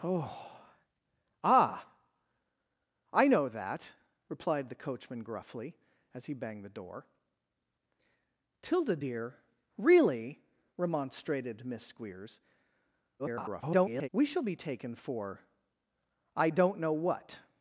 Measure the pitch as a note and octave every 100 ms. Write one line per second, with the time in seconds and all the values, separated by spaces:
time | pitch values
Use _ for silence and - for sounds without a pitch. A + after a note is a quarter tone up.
0 | F3 F#3 A#2+ - - - - _ _ _
1 | _ _ _ _ F3+ B3+ A#2+ F#2 - _
2 | _ _ _ _ _ _ _ _ _ _
3 | _ F#3+ C#4 G#3 C3+ A2 F#2+ C#3+ - -
4 | _ _ _ D3 - D3 C3 B2 - B2
5 | - A#2+ A2 G#2 - B2 B2+ - _ _
6 | _ B2+ C3+ C3+ A#2 G#2+ G2+ G#2+ F2 G2+
7 | - _ _ _ _ _ _ _ _ _
8 | _ _ _ _ _ _ - F4+ C#4 D#3+
9 | C#3 A#2 A#2 - _ _ _ - A#3 F4
10 | A#3 B2 A#2 D3+ _ _ _ - F3+ D#3
11 | C3+ - - C#3 B2 G#2+ B2 A2+ - -
12 | A2 F#2 A2 - _ _ _ _ _ _
13 | _ _ E3+ A#2 - F#2+ C#3 F#3 F#3+ A#3+
14 | C3+ G3+ C#4+ F4+ A#3 E3+ D#3 B2+ B2 A2+
15 | - A#2 G2 F2+ _ _ _ _ _ _
16 | _ _ _ - E3 D#3+ F3+ G3 D#3+ D#3
17 | F3 A2 - - _ _